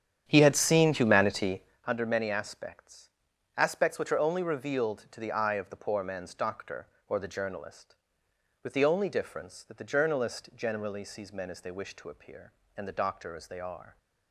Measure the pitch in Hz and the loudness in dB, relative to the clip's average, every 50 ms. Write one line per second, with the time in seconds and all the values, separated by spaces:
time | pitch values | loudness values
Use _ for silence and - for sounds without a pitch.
0 | _ _ _ _ _ _ - 147 147 143 135 - - - 160 165 160 156 143 - | _ _ _ _ _ _ 8 10 10 10 8 4 2 6 6 8 8 6 6 4
1 | 123 110 104 98 98 101 - - 107 95 95 95 _ _ _ _ _ - 120 117 | 6 8 8 8 8 6 2 0 -2 -2 -2 -4 _ _ _ _ _ -6 -4 -4
2 | 117 113 117 113 113 107 101 104 104 - - _ - 87 87 - _ _ - - | -2 0 0 0 0 -2 -4 -4 -4 -8 -14 _ -14 -14 -14 -16 _ _ -20 -20
3 | - _ _ _ _ _ _ _ _ _ _ 123 147 160 - _ 175 160 - - | -20 _ _ _ _ _ _ _ _ _ _ 0 0 0 2 _ 0 0 0 -6
4 | 156 - 151 131 151 156 175 185 180 170 156 131 123 143 139 131 117 107 104 - | -4 -2 0 0 2 0 0 -2 -2 -2 -4 -4 -4 -4 -2 -2 -2 -2 -4 -8
5 | - _ - 117 113 107 - 110 110 107 104 101 92 - - - - 117 104 101 | -14 _ -12 -10 -8 -4 -2 0 0 0 0 -2 -4 -8 -14 -10 -4 -4 -4 -2
6 | 92 92 95 92 90 90 - - 127 110 104 - - - 69 64 - _ _ _ | -4 -6 -8 -10 -10 -12 -8 -4 -4 -4 -4 -8 -12 -12 -12 -12 -12 _ _ _
7 | _ _ 104 101 92 92 - 98 98 95 92 82 73 80 - - - _ _ _ | _ _ -4 -4 -4 -6 -6 -6 -6 -6 -6 -10 -12 -14 -18 -20 -20 _ _ _
8 | _ _ _ _ _ _ _ _ _ _ _ _ _ 120 - 139 139 147 165 196 | _ _ _ _ _ _ _ _ _ _ _ _ _ -4 0 2 4 4 4 2
9 | 208 170 131 117 - - - 80 82 95 - - - _ 107 - 110 107 - 143 | -2 -2 -2 -4 -4 -4 -10 -14 -14 -12 -18 -20 -20 _ -14 -14 -10 -2 0 0
10 | 151 160 151 131 120 110 - - - - - - - 117 110 107 104 107 98 101 | 2 2 0 0 -2 -4 -4 -10 -16 -18 -12 -6 -4 -4 -4 -4 -6 -6 -6 -8
11 | 98 - - - 104 92 107 98 92 90 87 - _ 92 90 95 98 - - - | -12 -12 -14 -14 -14 -12 -10 -10 -8 -8 -10 -12 _ -10 -8 -8 -10 -10 -12 -14
12 | - - 76 _ - - - 85 90 - _ _ _ _ _ - 101 98 92 - | -14 -14 -16 _ -18 -20 -20 -20 -20 -20 _ _ _ _ _ -10 -10 -6 -4 -2
13 | 101 95 - - - 87 85 80 - - - 87 90 90 87 - - - - _ | -2 -2 -2 -6 -12 -12 -10 -12 -12 -12 -12 -10 -10 -10 -10 -12 -16 -20 -20 _
14 | _ _ _ _ _ _ | _ _ _ _ _ _